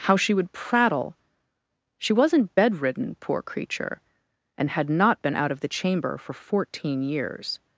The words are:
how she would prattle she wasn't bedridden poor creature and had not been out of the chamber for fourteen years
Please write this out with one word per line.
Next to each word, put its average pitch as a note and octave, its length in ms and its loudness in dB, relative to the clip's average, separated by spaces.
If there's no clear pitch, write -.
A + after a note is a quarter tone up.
how G3 120 6
she G#3 160 2
would F#3+ 180 0
prattle A3+ 640 0
she - 120 -4
wasn't C4 460 4
bedridden E3+ 600 0
poor - 260 -4
creature - 600 -8
and C#3+ 120 0
had D3 200 -2
not F#3+ 320 2
been C#3+ 140 -2
out C#3+ 160 0
of C#3 80 -6
the D3 80 -6
chamber D3+ 500 -2
for - 140 -14
fourteen C#3+ 720 -4
years C#3 560 -6